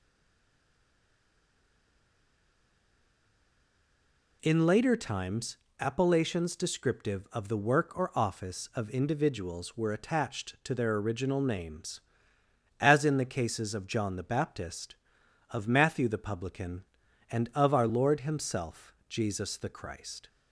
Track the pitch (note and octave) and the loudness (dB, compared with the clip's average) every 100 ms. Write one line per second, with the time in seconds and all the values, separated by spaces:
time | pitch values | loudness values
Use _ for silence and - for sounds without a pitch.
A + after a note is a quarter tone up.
0 | _ _ _ _ _ _ _ _ _ _ | _ _ _ _ _ _ _ _ _ _
1 | _ _ _ _ _ _ _ _ _ _ | _ _ _ _ _ _ _ _ _ _
2 | _ _ _ _ _ _ _ _ _ _ | _ _ _ _ _ _ _ _ _ _
3 | _ _ _ _ _ _ _ _ _ _ | _ _ _ _ _ _ _ _ _ _
4 | _ _ _ _ D#3 D#3+ E3 G3+ C4+ A3+ | _ _ _ _ 2 4 6 6 4 2
5 | - G2 F#2 G#2+ - - _ - C3+ C3 | 0 -4 -2 -4 -6 -12 _ -6 -4 2
6 | F3+ E3 D#3+ F3 E3+ - F3 - B2+ - | 4 4 4 0 -2 -2 -4 -2 -2 -2
7 | G#2+ G2 G2+ A#2+ G2+ A2 G#2 C3+ - - | -4 -6 -6 -8 -2 -2 2 2 0 -4
8 | F3+ - G#2 - F#2 - - - A2 B2+ | -4 0 -2 -2 -10 -10 -8 -8 -4 -2
9 | D3 D3+ D3+ A#2+ F2+ E2+ F2 - A2 G#2+ | -2 2 0 0 -8 -8 -10 -4 -4 -4
10 | - D#3+ C3+ - - - - B2 A#2 G#2+ | -2 -2 -2 -6 -12 -16 -6 -2 0 0
11 | G#2+ A2+ C3 C#3 C#3 G2 E2 D#2 - - | 0 -2 -2 0 0 -2 -6 -10 -12 -14
12 | _ _ _ _ _ _ _ _ C3 D3 | _ _ _ _ _ _ _ _ 6 6
13 | D3 C#3 B2+ - A#2 - G#2+ G#2+ F#2+ A#2 | 6 2 0 -2 -2 -2 -4 -4 -4 -2
14 | G2+ F#2 F2 A#2+ D#3+ - E2+ - - - | -2 -4 -2 -2 -2 -6 -10 -10 -14 -18
15 | _ _ _ _ _ A#2+ G#2 B2+ D#3 - | _ _ _ _ _ -6 2 4 4 4
16 | A#2+ G#2 - G2 F#2 - F2+ F2+ - _ | 0 -2 -6 -8 -8 -8 -8 -8 -14 _
17 | _ _ _ A2+ A#2 D3 C#3+ C3+ A2+ A2+ | _ _ _ -2 -2 2 4 6 4 2
18 | C#3 D3 C3+ D3+ - F#2+ D#2+ - - _ | 2 2 -2 -4 -4 -4 -6 -12 -20 _
19 | _ - G#2+ F#2+ G2 - G2+ - - C#2 | _ -2 -2 -2 -6 -6 -10 -10 -14 -12
20 | - - - _ _ | -14 -16 -18 _ _